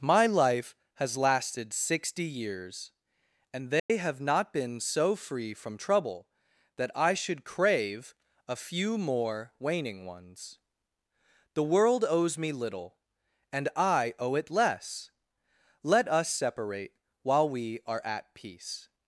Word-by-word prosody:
My 205 +11 +7
life 125 - +3 0.2
has 135 -3 -2
lasted 130 -4 +1
sixty 165 +5 0
years, 105 - -7 0.6
and 130 0 -8
they 165 - +2
have 155 -9 -3
not 145 +9 +2
been 125 -6 -3
so 155 - +2
free 120 - -7
from 105 0 -11
trouble 195 - 0 0.5
that 125 - -2
I 165 +3 +4
should 180 -7 -3
crave 125 - +1 0.3
a 125 - -4
few 190 - -2
more 120 - -2
waning 130 - -3
ones. 90 0 -15 0.9
The 155 - +2
world 225 +9 +5
owes 165 0 +2
me 155 -1 -2
little, 110 -9 -7 0.6
and 140 +1 -2
I 120 -11 +3
owe 125 +3 0
it 155 +1 -2
less; 225 +8 0 0.7
let 245 - +5
us 160 +1 +2
separate 105 -10 -3 0.3
while 145 +3 +4
we 120 -3 -6
are 115 0 -3
at 105 -1 -6
peace. 95 -6 -11
135 Hz, 130 wpm, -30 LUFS, 115-165 Hz, 0.9 s, My